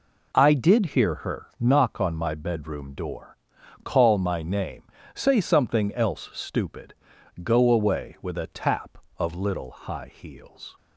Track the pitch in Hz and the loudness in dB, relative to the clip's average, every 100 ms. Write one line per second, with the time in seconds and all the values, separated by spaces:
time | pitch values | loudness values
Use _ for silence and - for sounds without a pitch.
0 | _ _ _ - 147 147 151 226 180 131 | _ _ _ 4 4 6 4 4 4 2
1 | 98 78 101 73 - _ 120 143 113 - | 2 0 -6 -8 -10 _ 2 4 2 0
2 | 92 82 82 78 80 80 76 73 69 71 | -4 -2 -4 -4 -4 -6 -6 -8 -8 -8
3 | 80 62 - _ _ _ - - - 139 | -8 -8 -14 _ _ _ -20 -18 0 4
4 | 120 104 90 87 80 101 80 60 _ _ | 4 4 0 -2 -2 -2 -4 -8 _ _
5 | - - - 262 - 156 120 110 101 - | -20 -2 2 2 4 2 4 0 0 0
6 | 110 78 - - - - 92 - 62 - | -2 -2 -12 -14 -4 -4 -4 -8 -18 -20
7 | _ - - - 87 120 123 117 104 80 | _ -20 -20 -12 0 2 4 4 2 0
8 | 60 - 95 85 82 - 147 123 - - | -4 -10 -6 -6 -8 -4 -2 -2 -8 -20
9 | _ _ 85 87 101 82 64 - - 80 | _ _ -6 -2 -4 -4 -8 -12 -10 -10
10 | - - 78 - - - - - _ | -10 -16 -16 -16 -20 -20 -20 -20 _